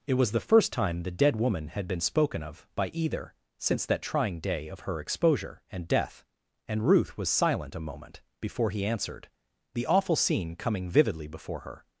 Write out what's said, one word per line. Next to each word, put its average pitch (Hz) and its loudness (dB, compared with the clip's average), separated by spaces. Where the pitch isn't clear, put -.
It 135 2
was 123 4
the 110 2
first - 4
time 87 0
the 90 -2
dead 131 4
woman 104 0
had 95 -6
been 87 -2
spoken 147 0
of, 76 -10
by 98 0
either, 147 -4
since - -2
that 98 0
trying 107 -2
day 80 -2
of 80 -10
her 85 -4
exposure - 0
and 90 -6
death, - 0
and 110 0
Ruth 160 4
was 98 -2
silent 101 0
a 87 -4
moment, 73 -8
before 110 0
he 98 -2
answered; 104 -4
the 120 -2
awful 180 2
scene 87 0
coming 95 -2
vividly 87 2
before 78 -8
her. 55 -12